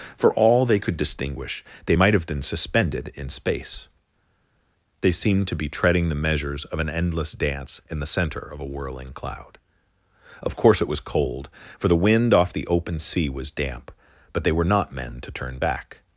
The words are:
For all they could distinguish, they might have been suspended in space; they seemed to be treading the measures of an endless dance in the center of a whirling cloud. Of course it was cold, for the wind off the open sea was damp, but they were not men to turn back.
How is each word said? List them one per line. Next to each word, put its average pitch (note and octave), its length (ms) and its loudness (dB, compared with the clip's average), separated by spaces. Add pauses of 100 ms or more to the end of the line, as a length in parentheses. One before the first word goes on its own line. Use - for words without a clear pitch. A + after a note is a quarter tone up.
(180)
For A2+ 160 6
all A#2 320 4
they A2+ 140 2
could F2+ 180 -4
distinguish, - 640 -4 (220)
they F2 100 2
might F#2 200 6
have F2 140 0
been C#2+ 160 -4
suspended - 720 -2
in C#2 140 -10
space; - 600 -4 (1120)
they E2 120 4
seemed F#2+ 340 2
to E2 100 -4
be D2 140 -4
treading E2+ 400 2
the D2 120 -2
measures D2 440 -2
of E2 120 -6
an D2+ 120 -4
endless E2 420 -2
dance C#2 560 -4
in D#2+ 100 -6
the D2 140 0
center E2+ 280 -2
of D2 200 -14
a C#2 100 -8
whirling C2 420 -8
cloud. - 440 -12 (840)
Of - 140 -4
course G#2+ 260 6
it - 60 0
was D2 120 -2
cold, C#2 480 -2 (300)
for F#2+ 100 0
the E2+ 80 6
wind A2 380 4
off F2+ 180 4
the - 160 -6
open E2+ 320 0
sea D#2+ 300 2
was C2 220 -8
damp, B1+ 420 -6 (400)
but - 100 -2
they E2+ 80 2
were E2 140 2
not G2 260 2
men B1 300 -10
to - 100 -12
turn B1+ 280 -8
back. C#2 440 -4 (140)